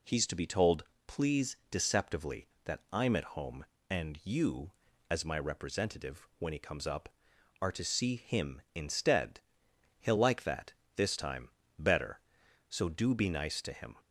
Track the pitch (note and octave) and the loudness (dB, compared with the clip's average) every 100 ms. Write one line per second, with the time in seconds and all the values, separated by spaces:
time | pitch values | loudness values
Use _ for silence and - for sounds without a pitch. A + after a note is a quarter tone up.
0 | - A#2+ - F2 E2+ G2 F2 E2+ - _ | 0 2 2 0 0 6 6 6 -2 _
1 | - - C#3+ C#3+ B2+ - _ F#2+ - G#2 | -12 0 2 2 0 -6 _ -2 2 0
2 | - D#2 D#2 A#1+ - _ - D#2 _ G#2 | 0 -6 -4 -8 -12 _ -8 -8 _ 0
3 | B2+ G2 - - C#2 B1+ - _ _ F#2 | 2 2 0 -8 -8 -8 -14 _ _ -4
4 | D#3 D2+ F#2+ C#3 C#3+ B1+ E2 _ _ _ | -2 -6 -4 0 0 -2 -10 _ _ _
5 | _ E2+ - D#2 C#2+ D2 C#2+ - G#2+ - | _ -2 0 -2 -2 -6 -6 -4 -4 -4
6 | C2+ C#2+ - _ D#2+ D2+ - D2+ D#2+ C#2+ | -10 -10 -18 _ -4 -4 -8 -6 -4 -4
7 | - _ _ _ _ _ F#2+ - F2 - | -8 _ _ _ _ _ -2 -2 -2 0
8 | B2 A#2+ - A2+ D2 C2 _ - D2 - | 0 -2 0 0 0 -6 _ -8 -4 0
9 | - A2+ A#1 - _ _ _ _ _ _ | 4 4 2 -10 _ _ _ _ _ _
10 | - G#2+ B2 A#2+ - C2+ - - _ - | 2 4 4 2 -2 -4 -8 -20 _ 0
11 | G2 - C#2+ C2 B1 _ _ - D#2 D#2+ | 0 0 -4 -6 -10 _ _ 0 4 4
12 | A1 - _ _ _ _ _ - F2+ D#2+ | 2 -10 _ _ _ _ _ -2 -2 2
13 | A#2 A#2 G2 D#2 D2+ - - - A#1 - | 2 4 2 2 -2 -4 -8 -10 -14 -16
14 | _ | _